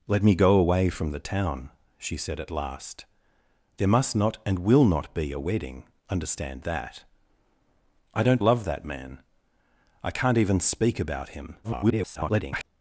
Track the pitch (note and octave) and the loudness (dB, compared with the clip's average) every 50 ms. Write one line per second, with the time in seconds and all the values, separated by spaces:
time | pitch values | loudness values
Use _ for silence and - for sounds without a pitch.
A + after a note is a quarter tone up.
0 | _ - G2+ G2+ G2+ G#2+ G2 - F#2+ F#2 G2+ G2 F2+ E2+ F2+ F#2 F#2 F2+ E2+ - | _ 0 0 4 6 6 6 8 6 6 8 6 6 4 4 4 2 0 0 -2
1 | F#2 D#2 D2 D2 - - G2+ G2 G2 E2 C#2 C2 C2 - _ _ _ _ _ _ | -4 -4 -4 -6 -6 -4 -4 -2 -2 -2 -4 -6 -10 -14 _ _ _ _ _ _
2 | - - E2 D2+ - - D#2 D#2 D#2+ - E2 D2+ C#2+ C2+ C2+ C#2 - - - - | -10 -10 -8 -8 -8 -8 -8 -8 -8 -6 -6 -6 -6 -6 -10 -12 -14 -18 -18 -18
3 | - _ _ _ _ _ _ _ _ _ _ _ _ _ _ - G2+ G2 G#2+ B2 | -20 _ _ _ _ _ _ _ _ _ _ _ _ _ _ -2 2 4 4 4
4 | C3+ - - G#2+ G2+ A2 - - _ - G2 F2+ F2 G2+ A#2+ D3 C#3 G#2 E2 D2+ | 2 2 0 0 0 0 -2 -4 _ -4 -2 0 4 4 6 6 6 6 4 2
5 | C#2+ - - E2+ D#2 C#2+ C#2 C#2 C#2+ E2+ G#2+ G#2+ - B1+ B1+ B1+ - _ _ _ | -2 -4 -6 -6 -4 -4 -6 -6 -4 -4 -4 -4 -6 -8 -12 -16 -18 _ _ _
6 | _ _ G2 F2+ - - - - D#2+ C2+ C2+ C2 - F2 E2 D2+ - - - - | _ _ -4 -4 -2 -4 -6 -6 -6 -8 -8 -8 -6 -6 -4 -4 -6 -8 -16 -20
7 | - _ _ _ _ _ _ _ _ _ _ _ _ _ _ _ _ _ _ _ | -20 _ _ _ _ _ _ _ _ _ _ _ _ _ _ _ _ _ _ _
8 | _ _ _ G#2+ G#2+ B2+ B2+ A#2+ G2+ A2 B2 A#2+ G#2 E2+ C#2+ - - D2+ C#2+ C2 | _ _ _ 0 2 2 2 4 4 2 2 2 0 -6 -6 -6 -6 -10 -10 -10
9 | C2 C2 C2+ C2+ _ _ _ _ _ _ _ _ _ _ _ _ _ _ _ _ | -12 -14 -16 -18 _ _ _ _ _ _ _ _ _ _ _ _ _ _ _ _
10 | - - - - B2 B2+ A#2+ A#2 G#2+ F#2 G2 F#2 - - - _ A2 A#2+ A2 - | -8 -6 -4 -2 0 2 2 2 2 2 2 0 0 -2 -2 _ 0 0 0 -2
11 | F2+ D#2 D2 C2+ C#2 - - D2 C2+ - - - _ A2 - B1 - A2 - A2 | -6 -4 -6 -8 -10 -12 -14 -16 -16 -16 -18 -14 _ -8 -6 0 0 0 0 0
12 | F#2 - - - - E2 G#2+ G#2+ F#2 C#2 - - - _ _ _ | -4 -6 -6 -8 -4 -2 -2 -2 -2 -4 -10 -10 -12 _ _ _